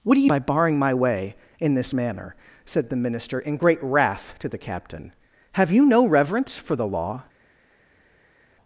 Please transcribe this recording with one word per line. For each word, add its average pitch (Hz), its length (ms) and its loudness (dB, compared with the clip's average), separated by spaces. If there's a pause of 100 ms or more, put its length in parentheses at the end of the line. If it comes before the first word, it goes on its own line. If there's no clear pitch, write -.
"What 226 120 4
do 269 60 4
you 269 100 4
by 151 140 4
barring 151 400 0
my 135 160 2
way 107 400 0 (240)
in 147 160 0
this 127 180 -2
manner?" 104 460 -6 (280)
said 135 260 -4
the 135 40 -4
minister 120 460 -4
in 147 160 -6
great 165 260 2
wrath 131 560 0
to - 80 -10
the 110 100 -8
captain. - 540 -10 (440)
"Have 185 180 2
you 262 120 6
no 247 220 4
reverence 165 480 0
for - 220 -6
the 117 100 -2
law?" 98 360 -6 (1400)